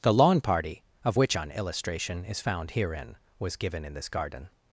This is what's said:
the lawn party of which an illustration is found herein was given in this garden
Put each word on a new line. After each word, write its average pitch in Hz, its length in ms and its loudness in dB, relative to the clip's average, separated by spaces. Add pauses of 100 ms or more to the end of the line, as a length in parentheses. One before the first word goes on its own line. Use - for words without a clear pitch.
the 117 100 6
lawn 151 280 8
party 82 400 0 (240)
of 110 140 2
which 131 180 4
an 78 160 -4
illustration 87 760 -6
is 107 160 -6
found 85 320 -4
herein 78 440 -4 (240)
was 92 160 -4
given 85 280 -6
in 73 100 -10
this 71 140 -10
garden 78 420 -8 (260)